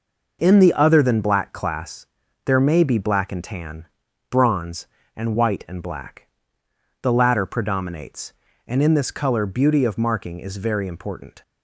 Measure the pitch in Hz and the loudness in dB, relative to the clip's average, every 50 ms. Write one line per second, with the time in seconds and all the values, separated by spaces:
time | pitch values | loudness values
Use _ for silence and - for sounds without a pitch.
0 | _ _ _ _ _ _ _ _ 160 180 202 202 190 180 - - 147 156 156 156 | _ _ _ _ _ _ _ _ 4 6 8 8 8 6 6 4 4 6 6 4
1 | 135 127 117 110 104 104 104 98 - _ - - - 87 78 78 80 - - - | 4 4 2 0 2 2 0 0 0 _ -10 -6 -6 -4 -4 -6 -8 -10 -16 -18
2 | - _ _ _ _ _ _ _ _ - 135 131 135 143 156 175 170 135 123 107 | -20 _ _ _ _ _ _ _ _ 0 2 2 2 4 4 2 2 2 0 -2
3 | 95 107 104 98 92 - - 90 87 - 107 90 85 78 78 80 82 _ _ _ | 0 0 -2 -2 -2 -4 -8 -10 -8 -8 -10 -10 -10 -10 -12 -14 -16 _ _ _
4 | _ _ _ _ _ _ - 127 127 117 104 87 85 85 85 - - _ _ _ | _ _ _ _ _ _ 2 2 2 2 2 -2 -6 -8 -10 -12 -14 _ _ _
5 | _ _ _ 110 113 117 107 110 117 113 101 - - - 92 90 85 90 80 71 | _ _ _ -6 -6 -4 0 0 0 0 0 -4 -8 -10 -10 -10 -8 -8 -10 -10
6 | 62 - _ - _ _ _ _ _ _ _ _ _ _ _ _ _ _ _ _ | -12 -16 _ -20 _ _ _ _ _ _ _ _ _ _ _ _ _ _ _ _
7 | - 131 120 120 123 123 123 110 95 - - 120 104 104 98 95 92 90 87 80 | -2 0 2 2 2 2 2 0 -2 -2 -4 -6 -4 -2 -4 -4 -4 -6 -8 -10
8 | 69 - _ - - - _ _ _ _ _ _ _ - 120 131 143 160 160 147 | -12 -14 _ -14 -14 -14 _ _ _ _ _ _ _ -4 -2 0 2 2 2 2
9 | 131 - - - 143 135 123 113 104 98 92 123 135 151 151 147 131 113 101 - | 0 -4 -6 -4 -2 0 0 0 -2 -2 0 0 2 2 2 2 0 0 0 -2
10 | 117 117 113 107 - 87 85 90 - 98 98 101 95 113 107 104 98 92 85 85 | -2 0 -2 -2 -4 -8 -10 -8 -10 -10 -10 -6 -4 -2 -2 -2 -4 -4 -8 -8
11 | - 104 92 - - - _ - _ _ _ _ | -8 -10 -10 -10 -14 -18 _ -20 _ _ _ _